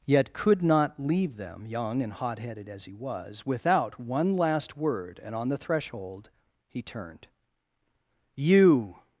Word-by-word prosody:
Yet 140 -1 +3
could 210 -4 +3
not 155 -4 +3
leave 155 - -1
them, 100 0 -12
young 115 +2 -3
and 110 -5 -6
hot 120 +1 -6
headed 110 -3 -11
as 100 -2 -12
he 95 - -16
was, 105 -2 -9
without 135 +8 +1
one 140 +11 -1
last 155 -5 0
word, 145 - -4
and 110 +1 -10
on 115 +3 -3
the 140 - -1
threshold 105 - -6 0.4
he - - -9
turned. - - -13 1.1
'You! 145 - +5
130 Hz, 150 wpm, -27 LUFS, 105-155 Hz, 1.1 s, You